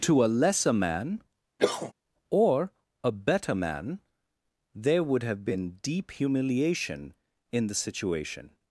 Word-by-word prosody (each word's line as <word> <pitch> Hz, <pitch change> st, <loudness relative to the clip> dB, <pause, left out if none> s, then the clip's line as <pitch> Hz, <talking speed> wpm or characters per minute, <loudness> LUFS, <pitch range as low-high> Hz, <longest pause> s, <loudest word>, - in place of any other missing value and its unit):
To 150 Hz, -8 st, +6 dB
a 115 Hz, 0 st, +3 dB
lesser 185 Hz, +11 st, +4 dB
man, 105 Hz, -, -1 dB, 1.1 s
or 195 Hz, -4 st, +4 dB, 0.3 s
a 125 Hz, -, +3 dB
better 110 Hz, -, 0 dB
man, 95 Hz, -, -4 dB, 0.7 s
there 145 Hz, -, +3 dB
would 135 Hz, -6 st, +1 dB
have 105 Hz, -4 st, -4 dB
been 90 Hz, -1 st, -3 dB
deep 180 Hz, +7 st, -3 dB
humiliation 135 Hz, -, 0 dB, 0.4 s
in 120 Hz, -2 st, +1 dB
the 105 Hz, -, -6 dB
situation. 85 Hz, -6 st, -3 dB
120 Hz, 115 wpm, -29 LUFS, 95-155 Hz, 1.1 s, To